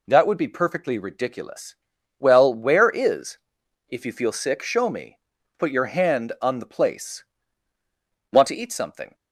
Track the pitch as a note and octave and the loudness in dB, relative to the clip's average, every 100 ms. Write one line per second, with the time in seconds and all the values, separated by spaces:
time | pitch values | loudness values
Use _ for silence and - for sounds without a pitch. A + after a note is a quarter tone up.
0 | - C#3 F3+ F#3+ D3 - F3 E3+ - A2+ | 6 4 4 -2 -4 -2 -4 -2 -6 -6
1 | F#2 - B2 - D2+ - - _ _ _ | -6 -8 -8 -8 -14 -16 -20 _ _ _
2 | _ _ C3+ B2+ C3+ A2+ A#2+ E3+ A3+ - | _ _ 6 8 6 2 0 4 2 2
3 | C4 D#2 - - _ _ _ _ _ A#2+ | -2 -2 -10 -20 _ _ _ _ _ -10
4 | B2 - A#2 - C#3 C#3 - A#3 A#3+ G#2 | -10 -4 -4 -2 -6 -6 -4 -4 -4 -6
5 | A#1+ _ _ _ _ _ E3 C3 B2+ C3 | -12 _ _ _ _ _ -2 -2 -2 0
6 | F3 C3+ A#2 - B2+ B2+ G#2+ - C3 - | 0 0 -4 -4 -4 -4 -10 -2 -2 -2
7 | - - _ _ _ _ _ _ _ _ | -16 -16 _ _ _ _ _ _ _ _
8 | _ _ _ B2+ C3+ D#3+ A#3+ - E2+ - | _ _ _ 4 4 0 -10 -8 -10 -10
9 | A1+ _ _ | -18 _ _